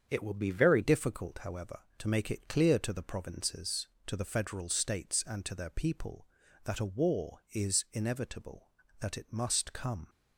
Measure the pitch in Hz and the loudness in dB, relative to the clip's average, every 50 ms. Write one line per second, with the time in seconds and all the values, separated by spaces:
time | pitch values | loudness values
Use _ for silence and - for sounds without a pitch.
0 | _ _ 143 - 104 107 101 101 104 98 92 92 131 175 165 113 - - 151 - | _ _ -4 -2 -2 -4 -2 0 0 -2 6 6 8 8 8 6 8 6 4 4
1 | - 127 - - 98 87 - - - 90 87 87 87 - - - _ _ _ _ | 4 -4 -4 -4 -8 -8 -8 -8 -8 -8 -6 -6 -8 -10 -12 -14 _ _ _ _
2 | - 107 110 110 104 - 120 - - - - 143 160 165 147 107 - - 95 92 | 0 2 2 2 2 0 -4 -6 -6 -2 2 4 6 6 6 6 4 -2 -4 -6
3 | - - - 98 90 - 87 - - - - - 87 - - - - _ _ _ | -6 -6 -6 -6 -6 -6 -10 -4 -6 -6 -6 -6 -6 -4 -4 -4 -6 _ _ _
4 | _ - - 95 95 - - 113 104 - - 95 87 87 - - - - 110 92 | _ -6 -4 -4 -4 0 0 -2 -2 0 -4 -6 -4 -2 0 0 0 0 -2 -4
5 | - - - - - - 110 101 92 - 98 90 87 85 _ - - 160 160 - | -2 0 -2 -2 0 -2 -6 -6 -6 -6 -6 -6 -6 -4 _ 0 0 0 -2 -2
6 | - - - - - _ _ _ _ - - - - - 101 - 110 98 95 117 | -6 -8 -8 -12 -18 _ _ _ _ -20 -20 -8 -4 -4 -2 -2 -2 -4 0 2
7 | 156 180 151 98 78 67 - - _ _ - 110 101 98 95 - - _ - 110 | 2 4 4 2 -2 -4 -10 -16 _ _ -2 -2 0 2 2 2 0 _ -4 -2
8 | 107 117 123 123 120 - - - - - - - _ _ _ _ _ _ _ - | 0 0 0 -2 -4 -6 -6 -10 -10 -12 -14 -14 _ _ _ _ _ _ _ -8
9 | - 98 - - - _ - 107 120 120 - - - - - - - 127 120 80 | -6 -6 -6 -6 -10 _ -4 -2 0 2 0 0 0 -2 -8 -6 -4 -4 -4 -6
10 | 78 - _ _ _ _ _ | -8 -14 _ _ _ _ _